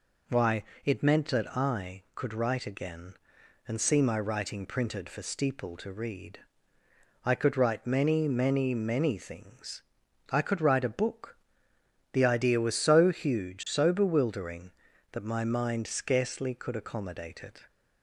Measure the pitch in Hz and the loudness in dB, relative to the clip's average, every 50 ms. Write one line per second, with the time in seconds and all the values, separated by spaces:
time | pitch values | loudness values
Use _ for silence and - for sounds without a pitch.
0 | _ _ _ _ _ _ 127 120 117 113 110 107 - - - - _ 143 131 - | _ _ _ _ _ _ 2 4 4 4 2 0 -4 -10 -20 -4 _ 0 0 4
1 | - 147 151 156 147 - 139 117 104 - - 127 135 139 123 104 92 90 92 95 | 4 4 4 4 2 2 0 0 -2 -2 -2 -2 0 0 0 -2 -4 -8 -10 -12
2 | _ _ _ - - 113 110 110 117 120 131 123 - 104 98 - 98 90 85 85 | _ _ _ -8 -6 -6 -2 -2 0 0 0 -2 -4 -8 -8 -8 -10 -10 -10 -12
3 | 87 90 92 _ _ _ _ - - - _ _ _ - 110 113 - - 156 147 | -14 -14 -16 _ _ _ _ -20 -20 -20 _ _ _ -6 -4 -2 2 4 4 4
4 | 139 120 113 110 104 104 107 107 98 - 104 101 95 - - 131 123 107 - 101 | 4 4 2 0 -2 -2 -2 -2 -4 -4 -6 -8 -8 -4 -2 -2 -2 -2 -4 -8
5 | 87 - - 104 95 - - - 143 139 127 - - 90 85 - - 98 95 104 | -8 -8 -12 -10 -10 -10 -4 -2 -2 -4 -2 -6 -10 -10 -10 -10 -10 -10 -8 -6
6 | 117 117 101 92 92 92 92 - - _ _ _ _ _ _ _ _ _ _ _ | -6 -6 -6 -8 -12 -16 -18 -20 -20 _ _ _ _ _ _ _ _ _ _ _
7 | _ _ _ _ _ 123 127 - - 143 - 131 127 117 110 - - 123 127 135 | _ _ _ _ _ 0 0 4 2 2 4 4 4 4 4 -2 -2 0 2 2
8 | 143 151 156 156 156 147 127 120 127 135 135 139 135 131 127 117 110 110 117 131 | 4 4 2 2 2 2 2 2 2 2 2 2 2 0 0 0 0 0 0 2
9 | 160 156 107 90 - - 80 92 - 98 - - - - - - _ _ _ _ | 2 0 0 -2 -8 -14 -14 -14 -16 -20 -20 -16 -14 -14 -14 -14 _ _ _ _
10 | _ _ _ _ _ - - 143 151 - 202 165 156 147 135 131 123 113 107 - | _ _ _ _ _ -2 -2 -2 0 0 -2 2 4 4 4 4 2 -2 -2 0
11 | 208 226 - _ - - - _ _ _ _ _ _ _ _ _ _ _ _ _ | -2 -2 -2 _ -18 -20 -20 _ _ _ _ _ _ _ _ _ _ _ _ _
12 | _ _ - 131 127 123 120 117 120 123 120 117 117 117 - - - - 151 160 | _ _ 2 4 4 4 4 2 2 2 2 4 2 0 -2 0 4 6 8 8
13 | 170 185 170 - - 147 123 107 92 90 92 98 - - - - 147 170 180 196 | 8 6 2 0 -2 0 0 0 -2 -6 -8 -10 -8 -4 0 2 2 2 4 2
14 | 202 185 165 151 131 113 101 104 90 85 85 85 87 90 _ _ _ _ _ _ | 2 2 4 2 2 2 -2 -6 -8 -8 -8 -10 -14 -16 _ _ _ _ _ _
15 | _ _ - 113 101 110 113 113 113 117 117 120 120 120 117 117 110 - - - | _ _ -8 -6 -4 -2 -2 0 0 0 0 0 0 0 -2 -2 -4 -4 -8 -8
16 | - - 131 127 127 - - - 139 131 123 _ - - 113 113 - - - 113 | 0 2 2 2 2 0 -6 -6 -6 -6 -6 _ -8 -6 -6 -6 -8 -6 -6 -6
17 | 101 92 85 87 82 82 - - - 95 _ - - _ _ _ _ _ _ _ | -6 -6 -8 -10 -12 -12 -14 -14 -16 -16 _ -20 -20 _ _ _ _ _ _ _